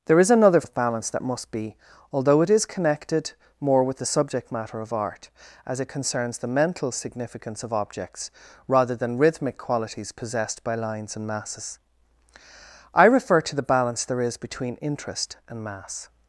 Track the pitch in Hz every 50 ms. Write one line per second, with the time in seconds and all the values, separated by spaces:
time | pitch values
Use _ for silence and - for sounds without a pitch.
0 | _ - 160 170 185 196 240 226 214 196 175 156 - - _ 123 123 120 117 113
1 | 107 - - - - 127 123 - - _ - 110 107 110 - _ _ _ - -
2 | _ _ - 139 127 143 143 151 170 175 214 220 - - - 196 175 151 147 -
3 | - - 160 160 156 - - _ _ _ _ _ 143 143 135 131 131 131 131 -
4 | 127 - - 156 147 139 - 123 - _ 127 113 110 - - 113 110 113 120 110
5 | 104 92 - - - - _ _ - - - - _ - 131 123 135 - - 143
6 | 131 - - 131 120 120 117 - - 120 127 139 151 175 175 - 151 127 117 -
7 | - 120 - 123 120 - - 120 - 117 107 - - 110 117 107 101 _ - 107
8 | 92 - - - - - _ - - - - - _ - 131 131 127 120 127 113
9 | 123 120 120 123 147 160 160 - 151 127 - - - - 123 117 110 110 - 110
10 | 104 - - - 127 110 120 113 107 - - - _ 120 113 113 113 110 110 107
11 | 107 104 - 110 107 107 107 107 104 - - - - - - _ _ _ _ _
12 | _ _ _ _ _ _ _ - _ - - - - - - - - _ - 160
13 | 180 220 254 254 - - 190 160 - - 147 139 127 - 135 127 127 120 120 -
14 | - - 127 123 123 120 113 - - 120 - - 131 123 117 - - 147 147 -
15 | - - - - - _ - _ _ - 117 113 107 107 101 95 - - - -
16 | - _ _ _ _